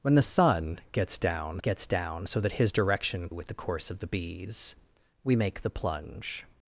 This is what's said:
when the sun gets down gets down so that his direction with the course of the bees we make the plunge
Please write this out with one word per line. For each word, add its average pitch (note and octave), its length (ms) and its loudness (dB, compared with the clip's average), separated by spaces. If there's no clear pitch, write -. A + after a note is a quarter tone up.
when C#3+ 140 6
the C#3+ 80 8
sun E2+ 560 4
gets - 260 0
down E2 440 -2
gets - 240 -2
down F2 400 -4
so - 140 -2
that G2+ 120 0
his A2+ 200 2
direction G2 560 0
with E2+ 160 -10
the - 80 -12
course - 380 -4
of F2+ 80 -8
the - 80 -8
bees F2+ 680 -4
we C3 120 4
make G#2 260 0
the A2 80 -2
plunge - 800 -6